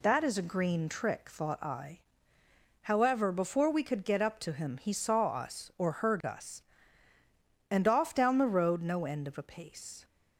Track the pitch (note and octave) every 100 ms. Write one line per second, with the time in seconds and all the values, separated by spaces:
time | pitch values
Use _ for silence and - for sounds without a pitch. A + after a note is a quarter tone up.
0 | D4+ C#4 D#4 G3 E3+ F#3+ F3+ E3+ D#3+ -
1 | A3+ - - - D#3 - D#3 A#2+ C#3 E3+
2 | _ _ _ _ _ _ _ _ - G#3+
3 | B3 B3+ G3+ F3+ F#3 C4+ D4+ D4+ - A3
4 | F#3 G3+ G#3+ G#3+ - C#3+ D3+ C#3 - G3
5 | - A3 G3 B2 B2+ - - - F3 D3
6 | A3 G3+ B2 G#2+ - - _ _ _ _
7 | _ _ _ _ _ _ _ G3 F#3+ A#3+
8 | D#4+ - B3+ C4 C4+ F#3 E3+ F3 E3+ F3+
9 | D3 D3 C#3+ C#3 - - D#3+ - - -
10 | - _ _